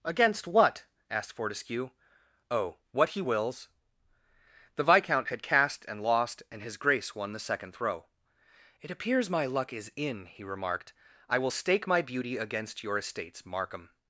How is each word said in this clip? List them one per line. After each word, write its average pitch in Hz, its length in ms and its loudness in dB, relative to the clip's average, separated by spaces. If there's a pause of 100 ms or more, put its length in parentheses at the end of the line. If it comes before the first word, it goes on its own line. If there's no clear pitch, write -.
"Against 214 440 2
what?" 180 400 4 (220)
asked 107 220 -4
Fortescue. 117 600 -4 (580)
"Oh, 101 280 0 (140)
what 139 180 4
he 202 120 -6
wills!" 120 500 -2 (1040)
The 147 80 -4
Viscount 156 440 6
had 120 160 -6
cast 143 460 2
and 107 120 -8
lost, 117 400 2 (100)
and 104 120 -12
his 107 140 -10
Grace 135 380 0
won 104 180 -4
the 110 60 -8
second 98 360 -6
throw. 101 300 -4 (760)
"It 151 100 -12
appears 226 380 0
my 165 160 0
luck 131 280 -2
is 110 240 -10
in," 127 280 -4
he - 180 -16
remarked. 95 500 -4 (360)
"I 123 80 2
will 127 140 2
stake 185 400 0
my 175 140 4
beauty 127 340 -4
against 110 480 -6
your 104 140 0
estates, - 480 -8
Markham." 92 500 -6 (140)